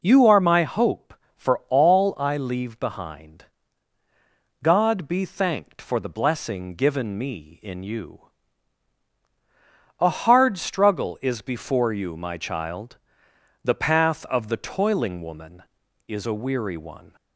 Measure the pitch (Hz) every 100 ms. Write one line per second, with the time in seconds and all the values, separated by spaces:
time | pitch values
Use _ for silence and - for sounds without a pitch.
0 | 175 269 233 208 180 170 160 - 226 107
1 | _ - _ _ - 123 _ 131 160 185
2 | 196 - 143 147 127 123 123 113 123 107
3 | 85 76 78 80 - _ _ _ _ _
4 | _ _ _ _ _ _ 160 190 220 208
5 | 143 185 190 - 185 127 - - - 117
6 | 90 95 131 160 - 95 92 85 139 139
7 | 113 101 139 95 76 82 104 90 95 110
8 | 78 82 _ _ _ _ _ _ _ _
9 | _ _ _ _ _ _ _ _ _ _
10 | 175 - 220 247 262 190 - - 202 165
11 | 95 85 131 117 - 120 - 131 117 104
12 | 92 82 87 87 - 85 80 90 120 -
13 | _ _ _ _ _ _ - - - 160
14 | 165 156 - 127 110 113 - - 208 202
15 | 110 90 82 80 80 85 _ _ _ _
16 | - 104 110 107 127 131 104 85 78 78
17 | 92 _ _